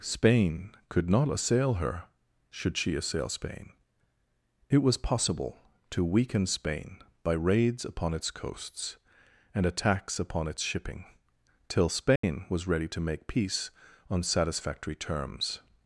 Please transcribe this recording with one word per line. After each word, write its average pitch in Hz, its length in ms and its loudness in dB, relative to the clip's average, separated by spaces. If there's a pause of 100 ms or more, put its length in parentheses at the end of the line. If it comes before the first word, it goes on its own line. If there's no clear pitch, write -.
Spain 98 680 4 (160)
could 87 200 2
not 131 220 4
assail 127 440 2
her; 82 300 -4 (440)
should - 280 -4
she 85 180 0
assail 71 320 -4
Spain? - 460 -10 (960)
It 139 80 6
was 135 180 6
possible 80 640 -2 (320)
to 92 160 0
weaken 101 400 2
Spain - 560 -6 (200)
by 82 120 0
raids 110 500 2
upon 85 300 -4
its - 180 -4
coasts, - 640 -10 (600)
and 95 100 2
attacks 95 540 0
upon 85 280 -4
its 78 140 -8
shipping, - 460 -6 (600)
till 87 220 4
Spain 92 600 2
was 90 180 -2
ready 80 220 2
to - 120 -6
make 80 260 -4
peace - 440 -2 (380)
on 90 120 0
satisfactory 80 720 -2
terms. - 680 -6 (240)